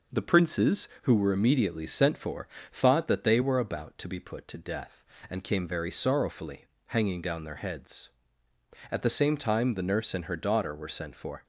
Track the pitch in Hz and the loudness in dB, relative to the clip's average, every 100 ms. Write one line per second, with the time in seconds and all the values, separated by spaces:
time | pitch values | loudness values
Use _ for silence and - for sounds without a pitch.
0 | _ 117 - 175 170 - 117 202 - - | _ -2 6 6 6 4 2 2 -4 -4
1 | - 110 101 98 113 143 98 80 80 - | 2 4 4 4 2 2 0 -2 -4 2
2 | 139 - - 73 - - - - 127 147 | 2 2 -8 -8 -12 -16 -18 2 4 4
3 | 165 101 107 117 131 131 110 78 76 - | 2 0 4 2 2 -2 -2 -6 -8 -12
4 | 87 90 - 71 - 87 87 78 - - | -8 -8 -8 -14 -12 -12 -8 -8 -8 -20
5 | _ - - 92 - 95 85 87 85 - | _ -20 -8 -8 -2 -2 0 -4 -2 0
6 | 131 139 95 - 82 69 _ _ _ 113 | 2 2 0 -4 -10 -10 _ _ _ 0
7 | 104 90 85 85 78 73 98 78 - - | 0 0 -2 -4 -6 -6 -6 -6 -10 -14
8 | - _ _ _ _ _ _ - - 104 | -14 _ _ _ _ _ _ -20 -8 -2
9 | 120 - 147 151 117 110 127 98 92 104 | 0 2 2 2 0 2 2 0 0 0
10 | - 90 87 85 101 110 82 73 76 - | -2 -6 -4 -4 0 0 0 -6 -8 -8
11 | 76 67 78 71 | -10 -8 -10 -10